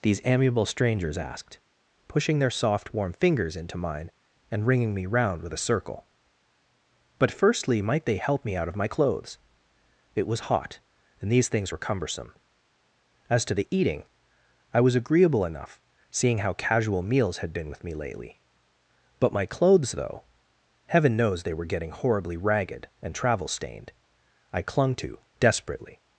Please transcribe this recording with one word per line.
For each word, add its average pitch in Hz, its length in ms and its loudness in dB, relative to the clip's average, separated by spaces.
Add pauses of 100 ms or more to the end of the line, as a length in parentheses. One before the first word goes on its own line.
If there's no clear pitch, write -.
these 104 240 2
amiable 127 400 4
strangers 98 520 -2
asked, - 420 -10 (480)
pushing 151 320 0
their 135 100 4
soft - 440 0
warm 98 200 -2
fingers 123 420 2
into 85 220 -10
mine 82 340 -6 (380)
and 107 180 -2
ringing 120 260 2
me 95 120 -4
round 101 380 0
with 85 100 -8
a 92 100 -8
circle. - 440 -4 (1120)
"But 127 120 2
firstly 135 500 2
might 117 240 -2
they 104 120 0
help 139 260 -2
me 98 120 -4
out 82 120 -2
of 87 80 -8
my 101 120 -2
clothes? - 500 -2 (800)
It 101 120 0
was 113 240 -4
hot, 87 280 -2 (420)
and 98 100 -2
these 123 180 4
things 104 220 -2
were 78 80 -8
cumbersome." 78 560 -6 (920)
As 120 180 2
to - 80 -2
the 98 160 0
eating, 139 360 0 (680)
I 120 80 4
was 123 160 6
agreeable 147 480 4
enough 76 360 -8 (300)
seeing 120 280 2
how 98 160 -2
casual 110 480 0
meals 107 360 0
had 82 160 -8
been 80 160 -6
with - 140 -14
me 85 100 -8
lately, 60 460 -12 (760)
but 123 140 2
my 98 140 -2
clothes, 175 460 4
though - 320 -8 (640)
Heaven 143 300 4
knows 104 280 0
they 85 100 -4
were 82 120 -4
getting 82 260 -4
horribly 95 440 -2
ragged 95 520 -2 (120)
and - 140 -8
travel 117 320 0
stained, - 460 -10 (600)
I 92 100 -2
clung 131 340 0
to - 240 -10 (180)
desperately. - 600 0 (200)